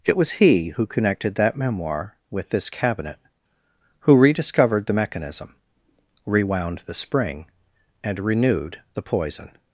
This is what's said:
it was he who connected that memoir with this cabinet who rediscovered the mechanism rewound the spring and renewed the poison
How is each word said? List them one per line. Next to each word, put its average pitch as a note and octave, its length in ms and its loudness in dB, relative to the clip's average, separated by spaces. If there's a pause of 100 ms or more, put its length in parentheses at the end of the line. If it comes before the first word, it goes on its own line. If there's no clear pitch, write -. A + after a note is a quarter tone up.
it - 140 2
was E3+ 140 2
he F#2+ 380 4
who A2 180 -4
connected G2+ 480 -2
that G#2+ 200 0
memoir F#2+ 600 -6 (120)
with F#2+ 200 -6
this - 200 0
cabinet F2+ 480 -4 (840)
who C#3 160 8
rediscovered B2+ 680 4
the G#2 80 -2
mechanism F2+ 640 -4 (720)
rewound G2 540 -4
the - 140 -14
spring E2 540 -6 (560)
and G2 160 -6
renewed G#2+ 600 -2 (140)
the G#2 80 -8
poison - 500 -4 (220)